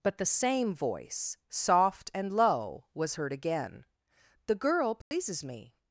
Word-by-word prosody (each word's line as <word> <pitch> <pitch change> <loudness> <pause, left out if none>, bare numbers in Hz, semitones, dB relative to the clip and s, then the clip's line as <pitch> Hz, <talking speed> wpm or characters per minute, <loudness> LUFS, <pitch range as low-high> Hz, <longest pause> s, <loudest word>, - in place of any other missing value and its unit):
But 200 0 0
the 195 - -2
same 250 -1 +3
voice, 145 -2 -4
soft 185 +2 +3
and 195 0 -4
low, 225 +1 +2
was 160 -1 -2
heard 145 -3 -4
again: 165 +4 -5 0.6
"The 220 - +2
girl 280 - +1
pleases 255 - -4
me! 120 -3 -14
195 Hz, 140 wpm, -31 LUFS, 155-230 Hz, 0.6 s, same